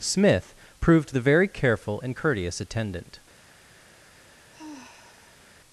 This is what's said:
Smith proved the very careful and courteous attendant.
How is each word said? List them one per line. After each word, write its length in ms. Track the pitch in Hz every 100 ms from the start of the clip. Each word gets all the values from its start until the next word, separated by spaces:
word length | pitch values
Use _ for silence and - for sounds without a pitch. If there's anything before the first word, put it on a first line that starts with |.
Smith 500 | - - 202 98 - - - _
proved 360 | - 165 147
the 80 | 131
very 260 | 120 156 196
careful 540 | - 135 107 - 104
and 120 | 127
courteous 480 | 123 160 113 87 -
attendant. 600 | 98 113 107 87 - - - - - - - - - - - - - - - - 311 277 240 - - - - - - - -